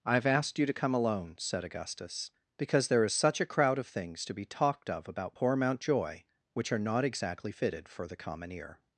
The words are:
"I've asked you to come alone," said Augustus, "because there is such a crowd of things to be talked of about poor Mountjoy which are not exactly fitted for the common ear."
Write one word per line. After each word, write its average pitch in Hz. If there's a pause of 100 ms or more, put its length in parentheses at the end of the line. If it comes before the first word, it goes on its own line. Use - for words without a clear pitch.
"I've 120
asked 139
you 151
to 139
come 131
alone," 104
said -
Augustus, - (260)
"because 139
there 120
is 104
such -
a 185
crowd 135
of 127
things 85
to 101
be 101
talked -
of 82
about 92
poor 131
Mountjoy 127 (300)
which -
are 113
not 110
exactly 104
fitted 85
for 87
the 87
common 85
ear." 85 (180)